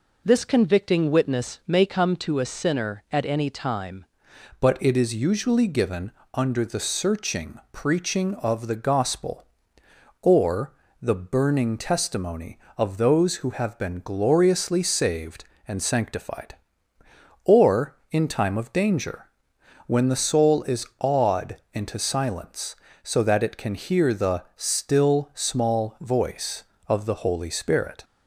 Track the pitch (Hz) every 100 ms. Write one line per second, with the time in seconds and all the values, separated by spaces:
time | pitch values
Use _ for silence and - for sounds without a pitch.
0 | _ _ 180 240 - 247 185 196 - 175
1 | 156 160 147 127 120 - - 175 190 190
2 | 180 175 - 143 127 - 185 139 110 104
3 | _ 147 139 147 143 - 139 107 95 92
4 | - _ _ - - - 131 - 135 127
5 | 117 110 143 208 247 233 226 135 92 87
6 | 92 _ _ - 131 120 113 - - -
7 | 185 208 - 87 80 - _ - 143 175
8 | 180 190 190 202 113 113 117 110 135 139
9 | 123 - - - _ _ _ _ _ _
10 | _ _ 175 175 87 90 139 _ _ _
11 | 120 92 92 131 139 143 117 110 - 175
12 | - 110 90 82 82 - - - 107 95
13 | 117 156 180 - 131 - 117 - 95 87
14 | - 98 107 160 180 180 - 180 175 -
15 | 104 82 80 - - _ - 98 - 123
16 | 107 - - - - - _ _ _ _
17 | _ - - _ - 226 156 101 147 _
18 | _ 156 160 - 98 101 117 175 208 165
19 | - - - _ _ _ _ - - 120
20 | 127 131 - 156 151 151 - 123 - _
21 | 135 139 113 92 - 98 _ 113 104 107
22 | - 135 135 90 - - - - _ _
23 | - 131 107 104 110 - 113 98 - 180
24 | 147 104 95 90 - _ - - - 139
25 | 143 143 143 - - 127 117 113 110 -
26 | 120 123 95 - - - _ _ - 107
27 | 107 104 - 87 85 - - 156 - -
28 | - _